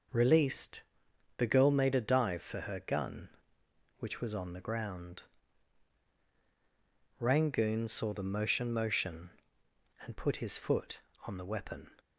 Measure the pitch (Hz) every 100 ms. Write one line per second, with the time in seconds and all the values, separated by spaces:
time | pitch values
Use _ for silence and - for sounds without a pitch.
0 | _ 113 123 160 139 - - - _ _
1 | _ _ _ - 117 131 143 143 135 127
2 | 110 127 110 87 - 101 - 95 - 147
3 | 64 85 87 - _ _ _ _ _ _
4 | 110 - 117 104 90 87 104 113 107 90
5 | 87 87 - _ _ _ _ _ _ _
6 | _ _ _ _ _ _ _ _ _ _
7 | _ _ 120 147 156 131 107 110 113 -
8 | 110 101 95 101 107 - 120 117 113 -
9 | 92 82 90 - _ _ _ _ _ _
10 | - - 147 - 110 - - 123 - -
11 | _ _ - 95 90 104 - 71 - -
12 | _